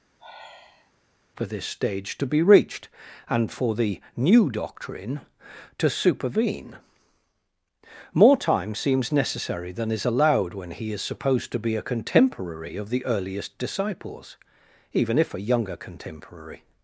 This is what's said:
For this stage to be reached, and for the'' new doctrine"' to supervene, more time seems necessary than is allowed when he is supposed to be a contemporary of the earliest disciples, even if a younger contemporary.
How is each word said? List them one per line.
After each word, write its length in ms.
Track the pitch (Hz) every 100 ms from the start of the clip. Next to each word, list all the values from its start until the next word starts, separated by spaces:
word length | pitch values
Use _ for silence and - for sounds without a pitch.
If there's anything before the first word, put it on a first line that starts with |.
| _ _ - - - - - _ _ _ _ _ _
For 100 | -
this 200 | 101 101
stage 520 | - - 120 98 98 -
to 80 | 131
be 140 | 151
reached, 460 | 170 196 - - - - - - -
and 220 | 123 113
for 240 | - 123
the'' 240 | 110 107 95 - -
new 320 | 139 233 165
doctrine"' 720 | 104 78 - - - 101 143 - _ - - - -
to 100 | 147
supervene, 880 | - 185 139 131 165 233 78 76 - _ _ _ _ _ _ _ _ _ _ - - -
more 240 | - 226 285
time 360 | - 107 95
seems 380 | 107 139 131 127
necessary 640 | 147 127 113 - 90 90
than 180 | 92 113
is 140 | 110
allowed 480 | 127 120 151 123 90
when 180 | 101 87
he 220 | 80 110
is 100 | 104
supposed 480 | - 110 139 131 -
to 80 | 117
be 160 | 113
a 80 | 110
contemporary 920 | - 120 - - 262 - 92 80 80 85
of 120 | 104
the 160 | 127
earliest 520 | 131 107 95 98 - _
disciples, 800 | 123 - 208 180 90 65 - - _ _ _ _ _
even 260 | 196 110 123
if 160 | -
a 60 | 92
younger 340 | 104 120 95
contemporary. 880 | 87 - 85 - 78 - 87 78 76 _ _